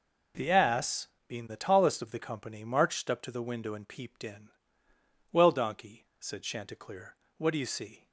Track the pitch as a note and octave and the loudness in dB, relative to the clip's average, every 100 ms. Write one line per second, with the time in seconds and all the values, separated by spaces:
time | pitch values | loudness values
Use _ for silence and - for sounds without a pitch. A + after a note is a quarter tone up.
0 | _ _ _ - C#3 F#3+ C#3 A#2+ - - | _ _ _ -6 4 6 6 2 -2 -8
1 | - _ _ A#2+ A2+ A2 - G3 F3 - | -10 _ _ -10 -10 -8 4 6 6 2
2 | A2 A#2 - A2 A2+ G#2+ A2 C3 E3 - | -8 -8 -8 -10 -10 -12 -2 2 4 2
3 | - B2 - A#2+ A#2+ A#2+ A2 G#2 G2+ - | -4 -4 -4 -8 -6 -6 -6 -8 -12 -12
4 | A#2+ _ A2+ G2+ G#2+ _ _ _ _ _ | -14 _ -12 -12 -20 _ _ _ _ _
5 | _ _ _ E3+ F3 C3+ A2 G#2 G#2 A#2 | _ _ _ 6 6 6 -2 -4 -16 -20
6 | _ _ - G2 - A#2 G2+ - - F#2+ | _ _ -12 -10 -8 -8 -10 -14 -12 -14
7 | G2 _ _ _ D#3+ D#3 B2+ - G#2 A2+ | -14 _ _ _ -2 -2 -4 -6 -10 -14
8 | _ | _